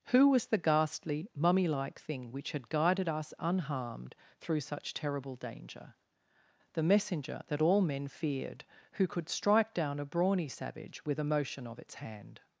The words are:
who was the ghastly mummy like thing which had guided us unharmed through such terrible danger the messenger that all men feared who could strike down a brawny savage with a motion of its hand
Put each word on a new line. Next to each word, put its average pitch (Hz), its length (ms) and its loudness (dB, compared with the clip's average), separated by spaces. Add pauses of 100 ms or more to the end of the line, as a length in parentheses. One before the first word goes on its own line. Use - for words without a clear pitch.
who 277 240 8
was 269 180 4
the 220 100 2
ghastly 156 760 2
mummy 180 320 4
like 139 320 -2
thing 127 320 -6
which 135 200 -6
had 131 180 -6
guided 170 380 2
us 156 320 -4
unharmed 131 760 -2 (240)
through 156 220 -2
such - 320 -8
terrible 139 420 -4
danger - 600 -12 (800)
the 160 100 0
messenger 165 640 2
that 147 140 -2
all 185 200 6
men 143 260 0
feared 131 580 -4 (280)
who 190 140 2
could 170 220 -6
strike 208 440 2
down 147 260 -2
a 147 60 -4
brawny 175 420 0
savage - 580 -10
with 143 140 0
a 151 40 -2
motion 147 420 -2
of 117 140 -10
its - 160 -16
hand 110 460 -12 (180)